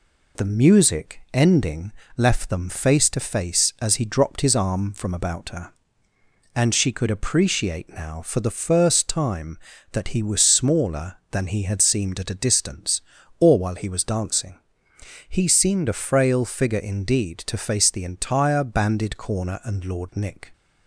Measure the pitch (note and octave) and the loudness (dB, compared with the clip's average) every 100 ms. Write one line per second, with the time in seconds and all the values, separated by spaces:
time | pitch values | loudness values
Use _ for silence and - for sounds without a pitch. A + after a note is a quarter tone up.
0 | _ _ _ - G2+ G#2+ C#3+ G#3 E3+ D#2+ | _ _ _ -6 -2 4 8 8 6 0
1 | - - - B2 E3 E3+ F2+ D#2 G2 - | -8 -20 -4 2 6 6 2 -4 -10 -14
2 | - - A#2+ - - F2+ F#2 - B2+ D3 | -12 2 4 4 0 -4 -4 -2 2 4
3 | - - - A2 F2 - - - A2 - | 4 0 -4 -4 -2 0 0 -2 -2 0
4 | A2 - C3+ - C#3 B2 F#2+ F#2 G2+ G2 | 0 0 0 2 0 2 0 0 -4 -4
5 | G2 F2 F2+ E2+ - F2 F2 _ _ _ | -6 -4 -4 -4 -8 -12 -12 _ _ _
6 | _ _ _ _ _ B2 A#2+ - C3 - | _ _ _ _ _ 0 2 2 0 0
7 | A2 G#2 - D#3 F#3+ - G2 D#2+ - - | -2 -2 0 0 0 0 -4 -6 -12 -12
8 | D#2+ D#2+ - B2 A2 - - E3+ F3 - | -10 -10 -6 -4 -4 -4 0 4 4 2
9 | - - C#3+ F2 D#2 E2 - - _ A2 | 0 -2 -2 -4 -8 -12 -16 -20 _ -6
10 | - A#2 G#2+ G2+ - - B2+ E3 G#2+ D2+ | -2 -2 -2 2 4 4 2 0 0 -4
11 | E2+ - _ G2+ F#2 G#2 F#2+ G#2 - G#2 | -10 -14 _ -6 -4 -4 -2 0 0 0
12 | G2 F#2 F#2+ F#2 B2+ - - C#2+ - - | -4 -6 -8 -4 0 0 -2 -10 -4 -6
13 | _ - _ - E3+ A#2 F#2 F2+ G2+ F#2 | _ -20 _ 2 4 4 0 -6 -6 -4
14 | - A2 G#2 - F#2+ F2+ _ _ _ _ | -4 -4 -2 -4 -4 -18 _ _ _ _
15 | - - - - F3+ - F#3 G3 C3+ G#2 | -20 -20 -6 -2 2 2 2 0 -2 -4
16 | - C3+ C3 B2+ A#2+ - B2+ G#2+ G#2 G2 | 0 2 4 2 -2 -2 -2 -2 -4 -6
17 | F#2+ C3 F#2 E2+ - G#2+ - G#2 - - | 0 0 -2 -8 -8 -6 -4 2 2 0
18 | F2+ F2+ - C3 C#3+ C#3+ C3+ A2 G#2 A2 | -8 -6 -2 0 2 0 0 0 0 0
19 | A2 - - G2 F2+ F#2+ B2+ G2+ F#2 F2+ | -2 -6 -4 -4 -4 -6 -6 -6 -4 -6
20 | F2+ G2+ G2+ - - _ _ _ | -6 -6 -6 -8 -20 _ _ _